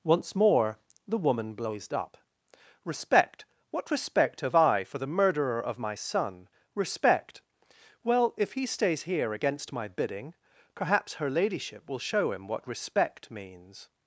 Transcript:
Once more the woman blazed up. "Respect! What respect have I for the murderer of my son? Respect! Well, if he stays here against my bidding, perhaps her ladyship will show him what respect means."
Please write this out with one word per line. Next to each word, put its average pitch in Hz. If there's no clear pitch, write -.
Once 170
more 143
the 208
woman 117
blazed 107
up. 95
"Respect! -
What -
respect 175
have 131
I 131
for -
the 135
murderer 147
of 120
my 107
son? 98
Respect! -
Well, 240
if -
he 269
stays 175
here 143
against 139
my 117
bidding, 107
perhaps 190
her 143
ladyship 160
will 131
show 170
him 95
what 110
respect -
means." 95